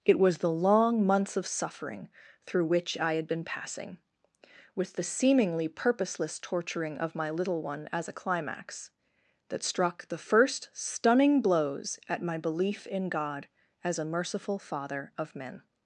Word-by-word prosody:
It 400 - +7
was 185 -4 +5
the 175 0 +2
long 210 +6 +5
months 195 +1 +2
of 190 - -1
suffering - - -5 0.3
through 180 -3 +1
which 175 +1 +1
I 165 0 +1
had 160 0 -2
been 165 0 -2
passing, - - -7 0.8
with 185 0 -3
the 180 - -3
seemingly 180 -5 +3
purposeless 185 -5 -1
torturing 170 -4 -4
of 165 0 -4
my 160 -2 -2
little 175 +1 -2
one 145 0 -7
as 170 -1 -3
a - - -9
climax, 175 -7 -5 0.6
that - - -6
struck 175 -1 0
the 170 - -6
first 240 +10 +4
stunning 270 +4 +5
blows 170 - +1
at - - -2
my 170 -1 -2
belief 180 +6 -2
in 190 -1 -3
God 145 -4 -4 0.4
as 175 -2 -1
a 155 - -2
merciful 180 +5 -3
Father 140 -6 -7
of 155 +1 -6
men. 130 -2 -11
175 Hz, 160 wpm, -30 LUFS, 160-195 Hz, 0.8 s, It